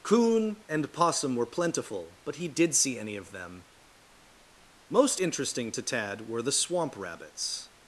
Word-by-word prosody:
Coon 220 Hz, -1 st, +4 dB
and 155 Hz, -3 st, -2 dB
possum 155 Hz, -5 st, +2 dB
were 120 Hz, 0 st, 0 dB
plentiful, 120 Hz, -, -4 dB
but 150 Hz, -, -7 dB
he 175 Hz, +2 st, -5 dB
did 165 Hz, +1 st, +2 dB
see 130 Hz, -3 st, +5 dB
any 105 Hz, -1 st, -8 dB
of 100 Hz, -3 st, -12 dB
them. 90 Hz, 0 st, -14 dB, 1.2 s
Most 265 Hz, -5 st, +4 dB
interesting 135 Hz, -9 st, -2 dB
to -, -, -4 dB
Tad 110 Hz, -3 st, -4 dB
were 115 Hz, +1 st, -4 dB
the 140 Hz, +4 st, -2 dB
swamp 160 Hz, -, +1 dB
rabbits. 90 Hz, -4 st, -6 dB
140 Hz, 150 wpm, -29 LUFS, 110-170 Hz, 1.2 s, see